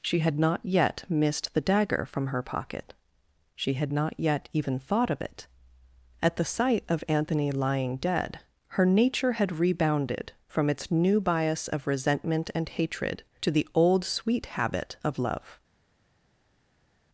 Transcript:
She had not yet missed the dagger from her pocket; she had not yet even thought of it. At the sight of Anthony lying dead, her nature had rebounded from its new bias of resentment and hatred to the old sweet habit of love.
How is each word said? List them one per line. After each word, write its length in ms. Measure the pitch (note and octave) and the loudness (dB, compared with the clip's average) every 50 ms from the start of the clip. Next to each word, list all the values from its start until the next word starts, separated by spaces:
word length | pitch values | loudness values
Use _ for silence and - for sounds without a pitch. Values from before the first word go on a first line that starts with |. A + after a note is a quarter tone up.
| - | -4
She 160 | - - E3+ | -2 -2 2
had 200 | D#3 E3 D3 D3 | 2 0 2 2
not 220 | D#3+ D#3+ E3+ - - | 2 2 0 -2 -4
yet 400 | F3+ F#3 F3+ C#3+ G#2 - - - - | 0 2 4 4 2 0 -6 -6 -2
missed 440 | F3 D3+ D3+ D3 D3 - - - _ | 2 2 2 2 0 -2 -8 -4 _
the 80 | D#3 | -2
dagger 440 | - - G3 G#3 G#3+ - - - - | 0 2 2 2 2 0 -2 -4 -4
from 220 | - - C#3 C#3 | -4 -4 -4 -4
her 140 | C3+ C3 B2+ | -2 -4 -6
pocket; 540 | B2+ - - - - _ - - - - - _ _ _ _ _ _ _ _ _ _ _ _ | -6 -4 -8 -8 -8 _ -12 -12 -12 -14 -20 _ _ _ _ _ _ _ _ _ _ _ _
she 180 | - - D#3 C3+ | -6 -4 -4 -2
had 200 | B2+ D3+ C#3 | -2 -2 -2
not 220 | C#3+ D3 D3+ D#3 - | -2 -2 -2 -4 -4
yet 300 | - D#3+ D#3 D3+ C#3+ - - - | -2 0 0 0 0 -4 -2 -4
even 260 | D3+ C#3+ C#3 C3 C3 | -2 -2 0 -4 -4
thought 300 | - - G#3 A3+ B3 - | -2 -2 0 0 0 0
of 100 | D3+ - | -2 -4
it. 260 | - - - - - _ _ _ - - - - - _ _ - _ _ - - | -6 -12 -12 -14 -20 _ _ _ -20 -20 -20 -20 -20 _ _ -20 _ _ -10 -2
At 160 | - E3+ - | -2 0 0
the 80 | - E3 | 0 -4
sight 400 | - - - A#3+ C4 B3 - - | -2 0 0 2 2 2 0 0
of 160 | - E3+ D#3 - | -2 -4 -4 0
Anthony 440 | - D#3 D3+ D3+ - D#3 D3+ D3 C#3+ | 0 0 0 2 0 0 0 0 0
lying 460 | C#3 C3+ C3+ C3+ C3+ C3+ C3 B2+ B2+ | 0 0 0 0 0 0 -2 -2 -4
dead, 420 | C3 - F3+ F3+ D#3+ - - - - _ _ _ _ _ _ - | -2 -2 -2 0 0 -2 -4 -8 -16 _ _ _ _ _ _ 0
her 120 | - F#3 | 2 4
nature 480 | F#3 F#3 G#3 A#3+ C4 - - - B3+ A#3 | 6 6 6 4 4 2 0 0 0 2
had 260 | - G#3 F#3 F3 D#3 | 0 0 -2 0 0
rebounded 720 | E3+ F3+ F3+ F3 E3+ D#3 D3+ D3 C#3+ A#2 - - - - - _ _ | 0 0 2 2 2 2 2 0 0 -2 -4 -6 -6 -12 -14 _ _
from 220 | _ - E3 D3 D3 | _ -2 0 2 2
its 200 | D3 - - - | 0 -2 -2 0
new 300 | E3+ D#3+ E3+ F#3+ G3+ G#3+ | 2 4 4 4 4 4
bias 480 | F#3+ F3+ E3+ E3 D#3+ D#3 D#3+ D#3+ - | 2 2 0 2 2 0 0 -2 -4
of 180 | - - D3 - | -4 -6 -4 -2
resentment 640 | C#3+ C#3 C3+ C3 D3+ C#3+ C#3 - D#3+ D#3+ D#3+ D#3+ - - | -2 -2 0 2 0 0 2 0 0 0 0 -2 -2 -4
and 140 | E3 E3 - | -4 -4 -4
hatred 540 | - - E3 D#3+ - - - G1+ - - - _ _ _ | -2 -4 -2 -2 -2 -6 -4 -6 -6 -8 -12 _ _ _
to 100 | - F3 | -4 0
the 160 | D3 D#3 - - - | 2 0 0 2 2
old 320 | E3 E3 F3+ F#3 F#3+ F3+ | 4 4 6 4 2 0
sweet 400 | - - - - A3+ A#3+ A#3+ - | -2 -6 -4 -2 -2 -2 -2 -4
habit 500 | - - - A#2+ A2 - F2+ - _ - _ - | -6 -4 -4 -4 -2 -2 -4 -6 _ -14 _ -4
of 140 | D3+ C#3 | -4 -2
love. 400 | - B2 A2+ - - - - - _ _ _ _ _ _ _ _ _ _ _ _ _ _ _ _ _ _ _ _ _ _ _ _ _ _ _ _ _ _ _ | -2 -2 -2 -2 -6 -8 -14 -20 _ _ _ _ _ _ _ _ _ _ _ _ _ _ _ _ _ _ _ _ _ _ _ _ _ _ _ _ _ _ _